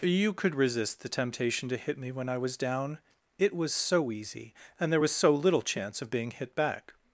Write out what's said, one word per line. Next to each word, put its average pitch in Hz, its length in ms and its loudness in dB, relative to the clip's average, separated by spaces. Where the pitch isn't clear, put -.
"You 190 320 2
could 180 220 -2
resist 120 460 0
the 120 80 -12
temptation 123 600 -2
to 123 80 -2
hit 147 200 -6
me 127 140 -10
when 131 160 -6
I 127 100 -2
was 127 200 -4
down. 135 420 -4
It 196 180 2
was 165 180 -2
so 156 380 2
easy, 110 420 -10
and 160 120 0
there 160 100 4
was 151 120 4
so 151 220 6
little 151 280 4
chance 110 400 -4
of 117 80 -10
being 117 220 -2
hit - 240 -8
back. 143 380 -2